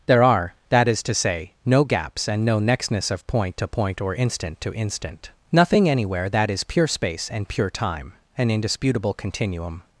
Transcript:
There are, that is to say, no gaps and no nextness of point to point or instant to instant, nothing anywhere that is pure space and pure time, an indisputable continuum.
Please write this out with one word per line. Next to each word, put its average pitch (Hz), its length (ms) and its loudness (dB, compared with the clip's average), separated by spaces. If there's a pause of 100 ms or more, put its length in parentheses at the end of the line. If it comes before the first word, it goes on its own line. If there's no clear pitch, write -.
There 120 180 6
are, 101 320 4 (140)
that 120 180 6
is 113 160 0
to 117 100 -2
say, 85 400 -2 (120)
no 131 180 6
gaps 107 440 -2
and 107 160 0
no 113 160 2
nextness 110 520 0
of 95 160 -6
point 98 300 -2
to 95 100 -4
point 95 340 -2
or 95 140 -2
instant 101 460 -2
to 101 120 -6
instant, - 580 -8 (200)
nothing 175 360 4
anywhere 98 420 0
that 107 200 2
is 98 140 -4
pure - 240 2
space - 440 -4
and 104 160 -4
pure 101 220 -2
time, 80 440 -6 (240)
an 123 120 0
indisputable 110 640 -2
continuum. 87 680 -6 (160)